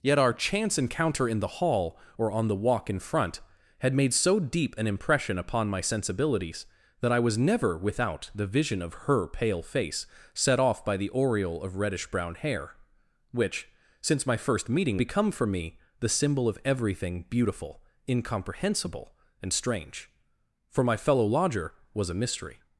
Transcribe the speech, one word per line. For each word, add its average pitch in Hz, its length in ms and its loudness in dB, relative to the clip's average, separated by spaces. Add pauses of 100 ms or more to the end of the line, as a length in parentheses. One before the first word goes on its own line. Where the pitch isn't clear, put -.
Yet 139 180 4
our 127 140 6
chance 202 440 0
encounter 131 520 0
in 110 120 2
the 95 160 -4
hall 110 400 0 (200)
or 110 140 0
on 113 160 0
the 104 80 2
walk 113 340 0
in 95 100 -2
front, 104 420 -2 (380)
had 131 160 0
made 135 180 4
so 196 280 4
deep 151 360 -2
an 110 120 0
impression 104 500 0
upon 107 300 -2
my 95 120 -2
sensibilities 104 880 -2 (340)
that 120 120 2
I 120 80 4
was 113 180 2
never 127 380 2
without 98 580 -2
the 101 120 -2
vision 104 360 0
of - 220 -10
her 117 240 2
pale 101 340 -2
face 95 420 -4 (300)
set 127 240 2
off 127 260 2
by 101 120 0
the 98 140 -2
aureole 104 520 0
of 92 140 -6
reddish 101 300 -2
brown 87 280 -4
hair, 104 400 -6 (560)
which, 117 400 0 (300)
since - 260 0
my 120 100 2
first 110 320 0
meeting 127 300 2
become 202 340 2
for 127 160 -2
me 90 320 -4 (220)
the 117 80 0
symbol 139 400 2
of 101 160 -2
everything 95 600 -2
beautiful, 107 580 -2 (260)
incomprehensible 110 1080 -2 (280)
and 92 100 -4
strange. 87 580 -4 (560)
For - 160 0
my 120 140 4
fellow 127 300 4
lodger 117 480 0 (180)
was 101 160 -2
a 85 60 -4
mystery. 92 480 -4 (180)